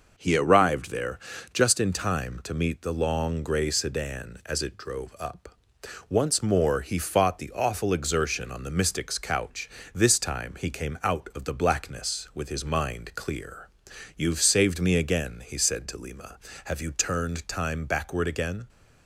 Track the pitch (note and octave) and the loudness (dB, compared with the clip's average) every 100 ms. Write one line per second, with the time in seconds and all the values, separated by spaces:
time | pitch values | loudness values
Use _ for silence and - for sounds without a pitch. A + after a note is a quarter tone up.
0 | _ _ F2 D#2+ D2 G2 F2+ C#2+ B1 A#1+ | _ _ 2 2 8 8 8 2 -4 -6
1 | A#1+ B1+ - - - - B2 - G2+ F2+ | -6 -8 -12 -14 -8 2 4 4 2 0
2 | G#2 E2+ B1 A#1+ - D#2 E2 - E2+ E2 | 0 0 -2 -8 -6 0 0 0 -4 0
3 | D#2+ D#2+ E2 E2 D2+ D2+ D#2 - D#2 D2 | 2 2 0 -2 0 0 2 0 -2 -4
4 | D2 B1+ A#1 - - D2+ C#2 B1 - C2 | -4 -8 -12 -16 -6 -4 -4 -8 -8 -8
5 | C2 - D#2+ - - _ _ _ - - | -8 -8 -10 -10 -20 _ _ _ -16 -16
6 | - G2 D3+ - A2 F#2+ D#2 C#2 C#2 F2+ | 0 2 4 2 4 6 6 4 0 -4
7 | - G2 F#2+ - - - B2 G#2+ G#2 F2+ | 2 4 4 2 -10 0 0 0 0 0
8 | D2 E2 D2+ - C2 B1 C2+ D#2+ F#2 - | 2 0 0 -2 -4 -8 -2 0 0 0
9 | - - - C2+ A1+ - - - - F2 | -6 -8 -2 -2 -2 -10 -12 -14 -14 2
10 | A#2+ - - C2 A#1+ - F2+ - D#2 D2 | 4 4 2 -6 -8 -6 -6 -4 -6 -2
11 | G2 E2+ - - C2+ C#2 E2+ D#2 - B1+ | -2 -2 -4 -8 -8 2 2 2 -2 -6
12 | - - - D#2 D2 C#2+ D2 D#2+ C#2+ A#1 | -6 -6 -8 -10 -6 -6 -2 0 0 -6
13 | A1+ - - C#2+ - - - _ - - | -10 -8 -6 -6 -8 -14 -18 _ -20 -18
14 | - - D#2+ D#2+ - G2+ G2+ F2 F2+ F2 | -16 -2 0 4 4 6 6 4 4 4
15 | D#2 F2 C2+ A#1 B1+ C2+ - A#1+ - A#1+ | 4 0 0 -8 -10 0 0 0 -6 -10
16 | B1+ C2 - - - - - D#2+ D#2+ C#2+ | -10 -12 -16 -16 -18 -16 -8 -4 -4 -2
17 | - F2 E2+ E2 - - D#2+ D#2+ D2 D2+ | 0 0 -2 -4 -6 -4 -4 -4 -2 -2
18 | - F2 E2+ E2 E2 G2+ A#2+ _ - _ | -2 -2 -2 -2 -4 -6 -12 _ -20 _